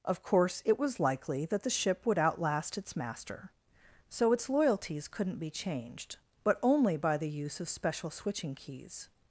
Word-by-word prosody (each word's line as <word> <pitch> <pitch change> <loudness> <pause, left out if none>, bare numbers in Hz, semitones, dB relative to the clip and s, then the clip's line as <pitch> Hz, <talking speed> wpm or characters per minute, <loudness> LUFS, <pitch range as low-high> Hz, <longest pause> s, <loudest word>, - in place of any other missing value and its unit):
Of 185 -2 -2
course, 180 -2 +3
it 220 +1 +4
was 280 -6 -1
likely 135 0 0
that 200 +4 -2
the 255 - -1
ship 205 -4 +1
would 220 -5 +3
outlast 155 +1 +1
its 205 - -8
master, - - -8 0.6
so 230 -1 +3
its 245 +2 0
loyalties 215 - +2
couldn't 195 -3 -4
be 160 -2 -6
changed, 150 - -7 0.3
but - - +3
only 250 - +5
by 155 0 +1
the 155 0 -4
use 145 0 -6
of 175 -3 -6
special 165 0 -3
switching 190 -3 -5
keys. 135 -2 -13
175 Hz, 175 wpm, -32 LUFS, 150-215 Hz, 0.6 s, only